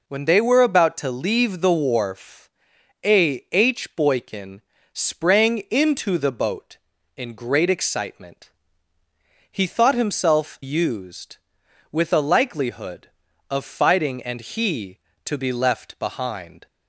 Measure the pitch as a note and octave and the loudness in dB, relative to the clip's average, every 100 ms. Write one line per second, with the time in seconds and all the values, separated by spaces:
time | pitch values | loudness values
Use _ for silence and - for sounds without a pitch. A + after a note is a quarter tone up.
0 | _ C#3 C#3+ F#3 A#3 B3 B3 F3+ E3 - | _ -4 2 2 4 4 6 4 4 0
1 | C#3 B2 E3 A#3 A#3+ F3+ F3+ E3+ C#3+ A#2 | -6 -4 0 0 0 0 2 2 2 0
2 | G2 F#2+ - - _ _ _ _ _ _ | 0 -6 -16 -20 _ _ _ _ _ _
3 | G3+ G#3 E3 C3 _ F#3 B3 B3 - - | 2 4 4 -2 _ 0 0 0 -10 0
4 | D3 C3 - G#2 G2 G2 _ _ _ - | 2 2 -4 -12 -12 -16 _ _ _ -8
5 | - - E3 G#3 A3+ A#3 - B3+ D#4 D4 | -8 -2 2 4 4 0 -2 0 2 0
6 | - F3 C#3 A#2 A2+ F#2 _ - _ _ | -2 0 -2 -2 -4 -4 _ -20 _ _
7 | _ - A#2+ A2 A#2+ C#3+ F3 F3+ - B2 | _ -14 -12 -10 -2 0 0 -2 -4 -4
8 | G#2 _ F2 - - _ _ _ _ _ | -6 _ -20 -20 -20 _ _ _ _ _
9 | _ _ _ _ _ - F#3 - A#3+ B3 | _ _ _ _ _ -4 -2 2 2 2
10 | G#3+ - F3 D#3 D3 - C3+ D3+ E3 G#2+ | -2 0 2 2 0 -14 -6 -2 -2 -2
11 | F#2 - - - _ _ _ _ _ D#3 | -8 -16 -20 -20 _ _ _ _ _ -4
12 | E3 E3 D3 F#3 B3+ D3+ B2+ A2 G2 E2+ | 0 0 2 2 0 -2 -4 -4 -10 -12
13 | _ _ _ _ _ C#3 - - D3+ F#3 | _ _ _ _ _ -6 -6 0 2 2
14 | D3 B2+ A#2+ A#2+ - - A3+ C#3 F#2+ F#2 | 0 -6 -8 -10 -10 -4 -4 -4 -8 -14
15 | _ _ - C#3+ C3 B2 B2+ A#2+ - - | _ _ -8 -4 -4 0 0 0 -8 -8
16 | G#2+ - B2+ G2+ E2+ E2 - _ | -8 -6 -8 -8 -12 -20 -20 _